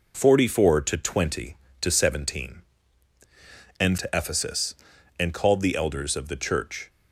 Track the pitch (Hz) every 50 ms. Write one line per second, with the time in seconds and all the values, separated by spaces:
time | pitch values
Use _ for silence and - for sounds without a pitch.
0 | _ _ _ - - 139 135 139 131 107 - - 104 87 78 76 71 - - 80
1 | - - - 101 87 76 - - 58 - - - - _ _ _ - 90 87 -
2 | - 78 73 73 71 - - 76 64 62 - - _ _ _ _ _ _ _ _
3 | _ _ _ _ - _ _ _ - - - - - _ _ _ 95 92 92 90
4 | - - - 85 - - 90 - - - - - - - - _ _ - - -
5 | _ _ _ - 90 85 85 - - 101 101 95 98 92 - - 78 78 73 69
6 | 69 71 - 73 69 73 71 69 - - - 65 53 - - - - _ _ _
7 | _ _